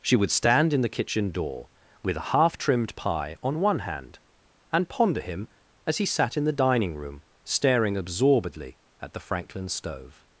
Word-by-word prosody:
She 130 - +4
would 100 -7 +2
stand 150 - +5
in 140 - +3
the 115 -2 -2
kitchen 105 -2 -1
door 80 -7 -6 0.3
with - - -2
a - - -7
half 165 +1 +4
trimmed 120 -6 0
pie 75 +3 -4
on 140 +6 -2
one 205 0 +3
hand 65 -3 -9 0.5
and 170 +1 +2
ponder 235 - +1
him 90 +4 -8 0.4
as 155 - 0
he 205 - +1
sat 185 - 0
in 150 - +1
the 150 -2 -1
dining 120 - +2
room, 70 -1 -11 0.2
staring 115 -7 +2
absorbedly 95 - 0 0.2
at - - -12
the - - -8
Franklin 95 +1 -7
stove. 65 -7 -7
120 Hz, 180 wpm, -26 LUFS, 90-150 Hz, 0.5 s, stand